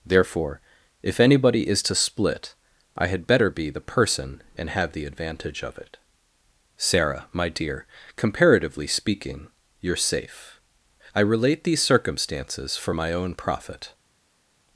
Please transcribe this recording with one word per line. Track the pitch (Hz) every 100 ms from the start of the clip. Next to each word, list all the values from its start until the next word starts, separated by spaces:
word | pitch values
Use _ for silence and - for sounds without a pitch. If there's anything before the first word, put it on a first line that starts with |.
Therefore, | - 92 90 85 78 69 _ _ _ _
if | 101 -
anybody | 123 139 127 - 73
is | 101
to | -
split, | 95 - - 90 - - _ _ _ _ -
I | 90
had | 92 82
better | 123 101
be | 82 78
the | 73
person | - - 107 - 67 67 - -
and | 82
have | 101 85
the | 80
advantage | 71 71 82 78 82 73
of | - -
it. | - - _ _ _ _ _ _ _ _
Sarah, | - 92 78 67 -
my | 87 87
dear, | - 78 67 - - - -
comparatively | 110 - 175 107 78 71 73
speaking | - - 101 - 69 76 _ _ _
you're | 90 87
safe. | - - - - - - _ _ _ _ - -
I |
relate | 104 113 127 -
these | - 156
circumstances | - 127 - 71 - 71 67 - 67 -
for | -
my | 82 80
own | 87 92
profit. | 82 - 69 - - - _ _ _ _ _ _ _ _